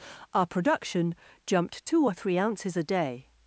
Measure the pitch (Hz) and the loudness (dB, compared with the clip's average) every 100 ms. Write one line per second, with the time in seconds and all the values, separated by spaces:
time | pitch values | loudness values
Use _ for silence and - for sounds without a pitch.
0 | - - - 208 180 190 180 - - 180 | -18 -20 -2 0 0 2 2 0 0 0
1 | 170 165 - _ - 185 175 - - 330 | 0 -2 -14 _ 0 0 0 -8 0 2
2 | 262 180 202 180 208 202 196 175 160 190 | 2 0 -2 0 0 -2 -4 -4 -2 0
3 | 147 123 - _ | -2 -6 -16 _